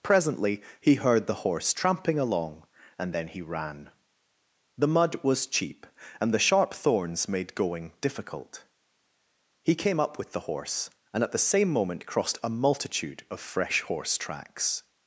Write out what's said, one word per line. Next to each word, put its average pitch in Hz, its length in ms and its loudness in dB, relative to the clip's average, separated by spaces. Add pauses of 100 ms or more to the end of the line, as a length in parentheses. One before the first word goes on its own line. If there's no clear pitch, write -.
Presently 131 580 4 (180)
he 147 160 8
heard 117 320 4
the 104 180 -2
horse 85 280 0
tramping 175 460 0
along, 82 480 -2 (320)
and 90 160 -4
then 82 160 -4
he 87 140 -10
ran. 78 480 -8 (880)
The 143 100 4
mud 165 360 4
was 135 220 2
cheap, - 400 -4 (340)
and 113 120 2
the 107 60 4
sharp 190 340 4
thorns 87 560 0
made 92 260 -4
going 85 460 -2
difficult. - 640 -6 (1000)
He 170 100 4
came 180 260 0
up - 180 -2
with - 140 -8
the 87 100 -4
horse, - 480 -6 (220)
and 113 120 2
at - 80 -2
the - 60 -2
same 202 320 2
moment 95 360 0
crossed - 380 -2
a 117 60 -2
multitude 113 800 -2
of 92 100 -8
fresh - 420 -2
horse - 360 -4
tracks. - 680 -6 (220)